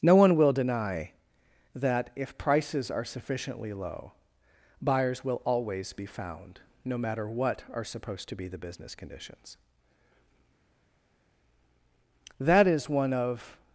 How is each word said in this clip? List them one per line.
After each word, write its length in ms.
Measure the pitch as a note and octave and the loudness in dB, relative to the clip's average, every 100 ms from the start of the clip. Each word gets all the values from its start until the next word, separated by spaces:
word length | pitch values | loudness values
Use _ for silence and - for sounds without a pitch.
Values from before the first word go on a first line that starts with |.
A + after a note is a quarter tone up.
No 140 | D#3 | 8
one 200 | F#3+ G3 | 8 8
will 180 | D#3+ D3 | 8 6
deny 580 | C3+ B2+ A#2+ G#2 F2+ - _ _ _ _ _ _ | 4 0 -2 -2 -4 -6 _ _ _ _ _ _
that 340 | C3 C3 B2 B2+ | -4 0 0 -2
if 220 | - C3 - | -8 -10 -4
prices 520 | - D3 D3 D3+ A#2 | 2 2 2 -4 -4
are 160 | - | -6
sufficiently 680 | A2+ B2 - C3 - B2 A2 | -6 -10 -6 -6 -6 -8 -8
low, 420 | G2 F2+ - - _ _ _ _ _ _ _ | -8 -8 -8 -14 _ _ _ _ _ _ _
buyers 420 | C#3 C3 B2+ B2+ | 0 2 2 -2
will 200 | C3 B2 | -4 -2
always 480 | - B2 A2 F#2+ F#2+ | 0 0 0 -6 -6
be 140 | - G2 | -10 -10
found, 540 | - F#2 D#2+ F#2 F2+ - _ | -8 -10 -10 -14 -20 -20 _
no 140 | C3 A#2+ | -6 -4
matter 320 | A#2 A2 G#2+ | -2 -4 -4
what 340 | A2+ C3 A2 - | -2 -2 -2 -8
are 120 | A#2 | -8
supposed 440 | A2 A2+ - F#2+ - | -8 -10 -8 -10 -10
to 60 | |
be 120 | F#2+ F2+ | -8 -8
the 100 | F2+ | -8
business 380 | E2+ F2 - | -12 -12 -16
conditions. 640 | - D#2 - - - - - _ _ _ _ _ _ _ _ _ _ _ _ _ _ _ _ _ _ _ _ _ _ _ _ _ _ - _ | -16 -16 -14 -16 -18 -20 -20 _ _ _ _ _ _ _ _ _ _ _ _ _ _ _ _ _ _ _ _ _ _ _ _ _ _ -20 _
That 280 | C3+ F#3 F#3+ | 4 6 6
is 220 | D#3 - | 4 2
one 240 | C#3+ C3+ | 0 2
of 480 | C3 B2 B2 - - _ | 0 -2 -4 -10 -20 _